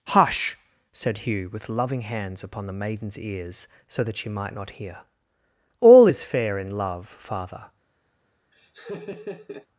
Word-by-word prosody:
"Hush!" - - +3 0.3
said 110 -4 -4
Hugh, 100 -6 -5
with 110 +4 -13
loving 125 +3 -3
hands 105 -4 -7
upon 100 +1 -12
the 95 - -10
maiden's 105 +1 -8
ears 95 -5 -6 0.2
so - - -4
that 110 -2 -8
she 115 - -6
might 100 -1 -8
not 100 -1 -13
hear. - - -13 0.8
"All 240 0 +12
is 190 - +3
fair 110 -5 -3
in 95 0 -8
love, 95 -1 -7
father!" 90 -1 -12
105 Hz, 135 wpm, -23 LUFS, 95-115 Hz, 0.8 s, All